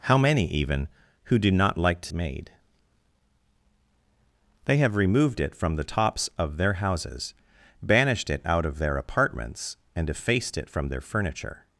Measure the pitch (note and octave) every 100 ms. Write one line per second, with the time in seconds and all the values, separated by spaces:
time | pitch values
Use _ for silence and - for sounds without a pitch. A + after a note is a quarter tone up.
0 | - C3+ C3+ D3+ D#2+ D2 C#2 C#2 C#2 _
1 | _ _ - A#2+ G2 F#2+ G2 - F2 F2
2 | - E2 E2 C#2 - _ _ _ _ _
3 | _ _ _ _ _ _ _ _ _ _
4 | _ _ _ _ _ _ - C#3+ C3+ G#2
5 | F#2+ A#2 D3 A2+ C#2+ - E2+ D#2 D2+ -
6 | A2 - - - D#2+ D2+ F#2+ F2+ G2 F2
7 | - B1 - _ _ _ _ _ - G#2+
8 | C#3 A2+ - C#2 - E2+ D#2 C#2 D2+ C#2
9 | - - C#3 B1 A1+ - - - _ -
10 | D#2 D2+ - B2 - - - E2 C#2+ C2
11 | - G#2+ F2+ - - - _